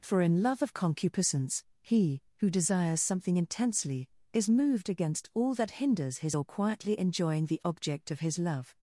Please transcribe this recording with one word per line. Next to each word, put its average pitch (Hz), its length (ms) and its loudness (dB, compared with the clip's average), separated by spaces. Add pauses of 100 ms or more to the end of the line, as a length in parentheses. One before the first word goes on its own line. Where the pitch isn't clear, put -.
For 185 200 2
in 170 200 4
love 254 200 0
of 285 120 -4
concupiscence 165 880 -2 (200)
he 170 380 2 (160)
who 208 120 2
desires 170 520 0
something 185 360 0
intensely, 165 720 -2 (240)
is 220 160 2
moved 247 400 2
against 165 440 -2
all 247 220 0
that 226 240 -4
hinders 170 380 0
his 156 180 -4
or 147 120 -2
quietly 208 520 -2
enjoying 165 500 0
the - 180 -2
object 160 440 -4
of 147 120 -6
his 160 180 -2
love. 156 360 -4 (180)